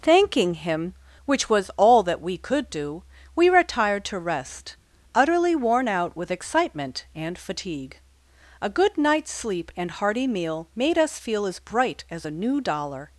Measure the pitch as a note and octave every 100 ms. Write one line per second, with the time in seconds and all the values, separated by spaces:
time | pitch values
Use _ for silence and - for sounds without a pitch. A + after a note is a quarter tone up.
0 | - F4 G4+ C#4 F3+ D#3+ E3+ D#3+ E3+ -
1 | - - - C#4 - G#3 F#3+ - G#3 A#3+
2 | F3 E3 E3 F3 - C#4+ B3+ D#3+ D3 D#3+
3 | - - - - F4 F4+ E4+ B3+ G#3 G3+
4 | - G3 E3+ D3+ C3+ - - - _ _
5 | _ A3 C#4+ F4 F4 E4 A#3 A#3+ B3+ F#3
6 | F3 - F3 F3+ - D#4+ E4+ D3+ C3+ -
7 | - D#3 D#3+ F3 - F#3+ F#3+ D3+ C3+ -
8 | _ _ _ _ - - G3+ B3+ G4+ G#4
9 | D4 D#4 D4+ - A#3 F3+ E3 - F3 -
10 | G#3 A3 C4 G3 E3 D#3+ D#3+ A3 C#4 E4+
11 | D#4 - - G#3 G3+ F3 - A3 B3 -
12 | - E3+ D#3 D#3 A3+ C#4 A#3+ D3+ C#3+ C3+
13 | D3+